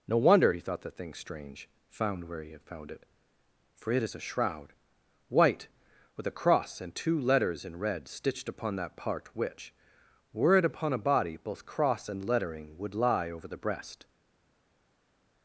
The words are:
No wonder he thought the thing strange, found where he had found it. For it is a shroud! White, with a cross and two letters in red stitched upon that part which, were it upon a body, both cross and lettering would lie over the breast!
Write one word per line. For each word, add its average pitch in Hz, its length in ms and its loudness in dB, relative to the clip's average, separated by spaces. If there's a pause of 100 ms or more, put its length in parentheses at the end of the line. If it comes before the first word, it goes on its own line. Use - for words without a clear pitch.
No 113 100 2
wonder 135 360 8
he 87 60 -2
thought 87 220 -6
the 82 100 -8
thing 85 220 -8
strange, 71 560 -12 (200)
found 92 380 -2
where 82 140 -8
he 78 100 -12
had 78 120 -16
found 78 280 -10
it. - 140 -14 (720)
For - 160 -4
it 123 120 2
is 110 120 -4
a - 60 -10
shroud! 82 540 -4 (540)
White, 139 400 4 (480)
with - 100 -6
a 123 60 -2
cross - 480 2
and 87 140 -10
two 165 260 0
letters 120 440 2
in 85 140 -10
red 90 300 -4
stitched - 400 -4
upon 107 280 -4
that 90 200 -6
part - 380 -6
which, - 400 -6 (580)
were 147 240 4
it 180 80 4
upon 151 280 -2
a 123 60 0
body, 104 380 0
both - 300 -8
cross 135 420 -2
and 98 200 -6
lettering 82 500 -2
would 95 180 -6
lie 104 360 2
over 82 160 -10
the 82 100 -8
breast! - 480 -6 (1400)